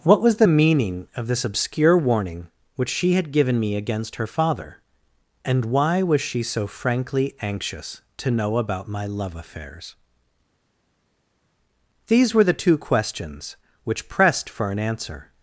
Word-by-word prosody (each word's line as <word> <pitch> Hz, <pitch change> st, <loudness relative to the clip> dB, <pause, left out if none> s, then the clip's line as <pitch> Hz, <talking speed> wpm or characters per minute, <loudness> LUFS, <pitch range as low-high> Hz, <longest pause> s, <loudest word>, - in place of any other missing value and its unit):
What 195 Hz, +6 st, +6 dB
was 235 Hz, -2 st, +4 dB
the 220 Hz, -, +7 dB
meaning 150 Hz, -, +3 dB
of 120 Hz, -1 st, -6 dB
this 125 Hz, +1 st, 0 dB
obscure 155 Hz, -, +3 dB
warning 100 Hz, -, -1 dB, 0.3 s
which 125 Hz, -1 st, -2 dB
she 180 Hz, 0 st, +1 dB
had 160 Hz, -6 st, -2 dB
given 125 Hz, -5 st, +2 dB
me 105 Hz, -2 st, -2 dB
against 110 Hz, +1 st, -5 dB
her 115 Hz, -2 st, -4 dB
father, 160 Hz, +3 st, -2 dB, 0.7 s
and 130 Hz, -2 st, 0 dB
why 150 Hz, +10 st, +1 dB
was 150 Hz, -6 st, +2 dB
she 120 Hz, -4 st, -3 dB
so 115 Hz, -3 st, -2 dB
frankly 130 Hz, +4 st, -2 dB
anxious 100 Hz, -2 st, -6 dB, 0.2 s
to 130 Hz, -, -2 dB
know 110 Hz, -1 st, -1 dB
about 105 Hz, -4 st, -3 dB
my 100 Hz, 0 st, -6 dB
love 100 Hz, -4 st, -6 dB
affairs? 80 Hz, -1 st, -14 dB, 2.1 s
These 235 Hz, 0 st, +4 dB
were 220 Hz, -, +7 dB
the 180 Hz, -4 st, +4 dB
two 170 Hz, -2 st, +3 dB
questions 80 Hz, -, -4 dB, 0.3 s
which -, -, -5 dB
pressed -, -, +3 dB
for 100 Hz, -, -4 dB
an 100 Hz, -, -4 dB
answer. 110 Hz, -9 st, -6 dB
120 Hz, 150 wpm, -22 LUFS, 105-155 Hz, 2.1 s, the